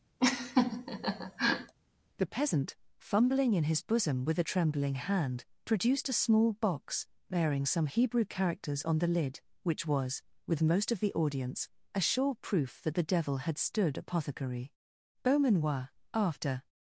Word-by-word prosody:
The - - +2
peasant, 215 - 0 0.2
fumbling 250 +3 +3
in 170 -5 +2
his 155 +1 +1
bosom 160 - +1
with 160 +4 0
a 170 - +2
trembling 150 -6 0
hand, 135 -4 -1 0.2
produced 240 +6 +2
a - - -1
small 225 0 +5
box, 205 -8 -2 0.2
bearing 155 -6 +1
some 160 +2 +2
Hebrew 235 - +2
characters 170 -7 -2
on 160 -1 +1
the 170 +2 +1
lid, 165 -6 -1 0.2
which 170 -1 -1
was, 140 -3 -1 0.2
with 165 -2 0
most 180 +8 +3
of 230 - -1
the 205 -2 +1
audience, 135 -5 -1 0.2
a 195 - 0
sure 265 +9 +2
proof 150 -10 -2
that 155 -1 -2
the 175 - +2
devil 155 -5 0
had 150 +2 -3
stood 180 -11 +1
apothecary. 135 -5 -4 0.5
Beaumanoir, 175 - +3 0.2
after 150 -10 -1
165 Hz, 140 wpm, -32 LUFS, 140-210 Hz, 0.5 s, small